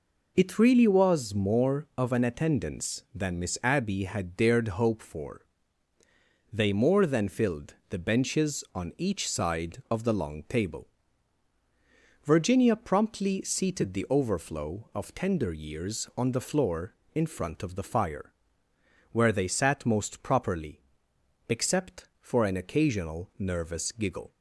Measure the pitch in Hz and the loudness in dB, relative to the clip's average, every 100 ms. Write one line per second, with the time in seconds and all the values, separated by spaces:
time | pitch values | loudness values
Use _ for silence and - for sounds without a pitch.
0 | _ _ _ - 185 - 233 247 233 190 | _ _ _ 2 2 6 6 8 8 8
1 | 190 165 110 101 98 113 131 139 - - | 6 4 0 0 2 4 2 0 -4 -4
2 | 123 123 123 - 160 135 80 60 - - | 0 2 2 0 0 0 -2 -6 -10 -10
3 | _ 92 95 87 87 - 123 143 107 98 | _ -6 -4 -2 -4 -2 0 0 0 -4
4 | 92 107 90 - 113 120 113 90 117 110 | -4 -4 -6 2 4 4 0 0 0 0
5 | - 80 69 50 _ _ _ _ _ _ | -8 -10 -10 -12 _ _ _ _ _ _
6 | _ _ _ _ _ 101 107 98 135 202 | _ _ _ _ _ -2 0 2 4 4
7 | 180 127 101 - 107 76 73 - _ 95 | 2 0 -2 -2 -2 -2 -10 -20 _ -6
8 | 85 117 131 156 151 143 - 92 85 - | 0 0 2 0 0 -4 -10 -8 -8 -4
9 | 185 196 - - 87 82 85 - - 113 | -4 -4 -4 -2 -2 -2 -4 -10 -6 -2
10 | 113 107 73 76 - 127 95 69 - _ | 0 0 -2 -8 -4 -2 -2 -6 -16 _
11 | _ _ _ _ _ _ _ _ _ _ | _ _ _ _ _ _ _ _ _ _
12 | _ _ - 165 160 254 247 220 - 190 | _ _ 2 4 6 4 4 2 0 0
13 | 220 - 196 190 - - 190 180 104 95 | 0 -2 -4 -2 -4 -2 -2 -2 -4 -4
14 | - 139 123 90 - 76 76 98 - 104 | 0 0 0 -4 -4 -8 -8 -10 -10 -10
15 | - - 190 185 104 80 76 78 92 110 | -10 -6 -2 -2 -2 -6 -10 -8 -6 -6
16 | - - 127 123 - 151 113 82 87 _ | -8 -4 -2 -2 -2 0 0 -2 -8 _
17 | _ 151 160 - 85 87 92 90 - 123 | _ -4 -4 -4 -8 -6 -10 -8 -4 -2
18 | 92 71 - _ _ _ _ _ _ _ | -2 -6 -14 _ _ _ _ _ _ _
19 | _ 110 113 98 92 - 135 143 120 107 | _ 2 2 2 -2 2 0 2 0 0
20 | - - - 131 - 85 76 - _ _ | -2 -12 0 0 0 -4 -6 -16 _ _
21 | _ _ _ _ - 117 - 185 185 - | _ _ _ _ -6 -4 0 -2 -2 -20
22 | - _ - 123 104 92 90 147 156 104 | -20 _ -2 0 2 0 -2 0 2 0
23 | 78 80 87 - 95 87 80 82 - - | -4 -8 -10 -6 -2 -2 -4 -6 -6 -4
24 | 101 - - _ | -4 -4 -14 _